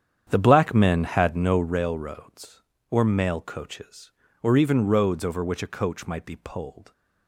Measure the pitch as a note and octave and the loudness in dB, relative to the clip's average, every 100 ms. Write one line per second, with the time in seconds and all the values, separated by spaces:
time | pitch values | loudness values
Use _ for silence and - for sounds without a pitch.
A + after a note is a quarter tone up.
0 | _ _ _ G2+ G#2+ C#3+ D#3 A2+ G2 E2+ | _ _ _ 2 6 6 6 4 4 2
1 | E2 - F2 E2+ F2+ F#2 E2+ F2 E2+ D#2+ | 0 0 0 2 0 0 0 -2 -4 -6
2 | D2 - - _ - _ _ _ _ A#2 | -10 -14 -20 _ -20 _ _ _ _ 0
3 | A2+ G2 F#2 E2 - - C#2+ - - - | 2 0 -2 -4 -8 -14 -14 -16 -18 -20
4 | - _ _ _ A#2 B2+ D3 C#3 G2+ G#2+ | -20 _ _ _ 0 2 2 0 2 2
5 | G2+ E2+ F2+ F2 F2 F2+ G2 - F#2 E2+ | 2 -2 -6 -6 -6 -6 -8 -6 -6 -6
6 | - D#2+ - - - - D2+ - - _ | -10 -10 -10 -16 -12 -12 -12 -16 -20 _
7 | _ _ | _ _